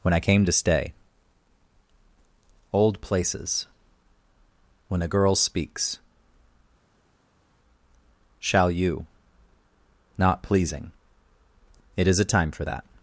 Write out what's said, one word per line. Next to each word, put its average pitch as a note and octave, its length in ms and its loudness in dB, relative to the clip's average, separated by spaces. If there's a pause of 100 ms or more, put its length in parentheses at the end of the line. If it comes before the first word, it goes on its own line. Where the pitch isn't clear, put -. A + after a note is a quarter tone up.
When F2 140 2
I E2+ 40 2
came G2 280 2
to F2 80 2
stay. - 400 0 (1800)
Old G#2 280 2
places. - 680 -4 (1200)
When F2+ 160 -2
a E2+ 60 -4
girl G2 280 2
speaks. - 640 -4 (2500)
Shall F2+ 320 2
you. F2 340 -2 (1120)
Not F#2 240 2
pleasing. D2+ 500 -2 (1040)
It F#2 100 2
is F#2 120 4
a G#2 60 2
time F2 260 0
for - 140 -8
that. - 260 -8 (140)